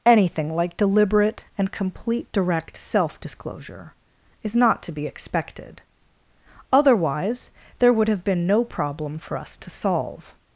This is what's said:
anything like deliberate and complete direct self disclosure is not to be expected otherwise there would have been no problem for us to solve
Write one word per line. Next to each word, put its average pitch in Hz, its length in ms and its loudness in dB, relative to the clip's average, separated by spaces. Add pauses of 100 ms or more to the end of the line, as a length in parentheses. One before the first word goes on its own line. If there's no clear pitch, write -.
anything 175 500 4
like 170 220 -2
deliberate 208 680 2 (120)
and 190 140 0
complete 220 600 -4
direct 175 440 -2
self - 440 -2
disclosure - 760 -12 (500)
is 208 120 -6
not 233 280 4
to - 80 -10
be 147 140 -6
expected - 800 -8 (920)
otherwise 214 760 2 (280)
there 240 140 6
would 214 140 2
have 202 160 -2
been 175 240 0
no 214 160 2
problem 151 560 -6
for - 180 -8
us - 200 -10
to - 120 -16
solve 160 680 -4 (200)